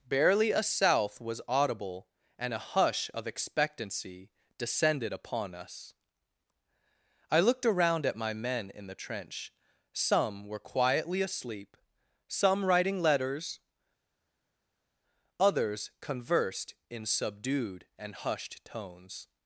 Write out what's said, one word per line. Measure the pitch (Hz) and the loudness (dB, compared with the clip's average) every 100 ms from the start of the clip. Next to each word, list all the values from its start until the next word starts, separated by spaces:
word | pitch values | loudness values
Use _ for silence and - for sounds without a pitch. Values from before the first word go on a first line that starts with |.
| 127 | 0
Barely | 139 160 202 220 | 4 4 4 4
a | 208 | 2
south | 214 - 190 139 104 - | 0 2 4 4 2 -4
was | 113 113 - | -6 -6 -2
audible, | 131 143 107 101 92 - _ _ - | 2 2 0 -6 -8 -12 _ _ -8
and | 123 | -6
a | 110 | -6
hush | - 190 156 110 - | 0 4 4 2 -6
of | 117 113 | -6 -6
expectancy | - - - 151 - 104 - 95 92 95 _ _ - | -6 -4 0 0 -2 -8 -6 -8 -14 -16 _ _ -8
descended | 120 - 156 147 113 | -6 2 2 2 -2
upon | 95 - 120 98 | -6 -4 -4 -4
us. | 87 90 - - _ _ _ _ _ _ _ _ _ _ _ _ _ _ | -6 -12 -14 -18 _ _ _ _ _ _ _ _ _ _ _ _ _ _
I | 160 | 4
looked | 202 254 | 4 2
around | 240 180 170 165 | 2 4 2 2
at | 143 | 0
my | 110 110 | 0 -4
men | 110 120 123 98 | -2 -2 -2 -4
in | - 98 | -12 -12
the | |
trench; | 95 - 110 85 - - _ _ _ _ | -10 -8 -8 -8 -12 -14 _ _ _ _
some | - - 190 120 101 101 | -6 2 2 2 -4 -8
were | 107 | -10
quietly | - 131 127 143 156 190 | -4 2 4 2 0 -2
asleep, | 190 - 123 104 101 _ _ _ _ _ _ | -2 -4 -6 -8 -10 _ _ _ _ _ _
some | - 190 196 | 2 4 4
writing | 190 180 180 196 | 4 4 4 2
letters, | 165 143 131 143 - - _ _ _ _ _ _ _ _ _ _ _ _ _ _ _ _ _ _ | 4 4 2 -4 -8 -12 _ _ _ _ _ _ _ _ _ _ _ _ _ _ _ _ _ _
others | 196 151 110 107 - _ | 4 6 0 -2 -8 _
conversed | - 127 120 165 101 - - - _ | -6 -6 2 2 2 -4 -12 -16 _
in | 117 110 | -10 -4
subdued | - 113 104 120 139 110 92 - - | -2 -2 -2 -2 0 -2 -6 -16 -12
and | 104 101 | -12 -6
hushed | 131 107 - - | -4 -4 -6 -16
tones. | - 113 98 90 92 - - _ | -12 -10 -10 -14 -16 -16 -16 _